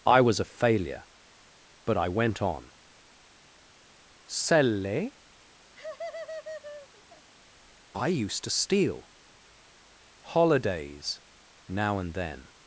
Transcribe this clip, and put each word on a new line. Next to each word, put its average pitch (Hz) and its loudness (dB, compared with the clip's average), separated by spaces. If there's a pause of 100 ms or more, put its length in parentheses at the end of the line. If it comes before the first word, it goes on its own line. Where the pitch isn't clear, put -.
I 120 8
was 120 6
a 95 -2
failure; 95 0 (800)
but 110 2
I 90 0
went 107 0
on 78 -4 (1500)
selle... 127 2 (2750)
I 139 -2
used 127 -4
to - -8
steal 131 0 (1120)
holidays 101 0 (460)
now 101 -2
and 87 -6
then. 78 -8 (180)